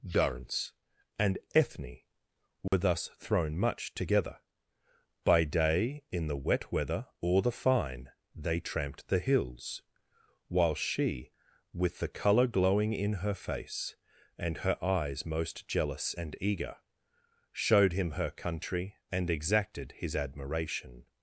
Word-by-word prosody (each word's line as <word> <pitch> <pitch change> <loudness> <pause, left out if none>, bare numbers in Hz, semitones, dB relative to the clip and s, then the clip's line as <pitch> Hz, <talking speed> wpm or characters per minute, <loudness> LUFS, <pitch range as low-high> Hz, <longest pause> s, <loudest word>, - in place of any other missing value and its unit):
Durrance 65 -8 0 0.5
and 100 -2 +3 0.2
Ethne - - +2 0.6
were 95 - +2
thus 90 -3 +1
thrown 80 -2 0
much 115 +5 0
together. - - +1 0.8
By 80 - +7
day, 85 - +1
in 85 -3 -1
the 75 -2 -2
wet 70 - 0
weather - - -1 0.2
or 90 +2 +4
the 125 - +3
fine, 65 - 0 0.2
they 80 +2 -1
tramped 70 -4 -4
the - - +3
hills, - - 0 0.6
while 85 -3 +3
she, 65 -4 -1 0.4
with 90 -1 -1
the - - -1
colour 115 +5 +4
glowing 105 0 +3
in 105 0 0
her 100 +1 -1
face, - - -5 0.4
and 85 -2 -3
her - - 0
eyes 90 -7 0
most 80 0 -3
jealous - - 0
and 85 -3 -7
eager, 100 -3 -2 0.7
showed 100 -4 +5
him 90 -2 -1
her - - -2
country 90 +3 -4 0.2
and 90 -2 -1
exacted 90 +6 +1
his - - -4
admiration. 70 -3 -4
85 Hz, 125 wpm, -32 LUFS, 75-100 Hz, 0.8 s, By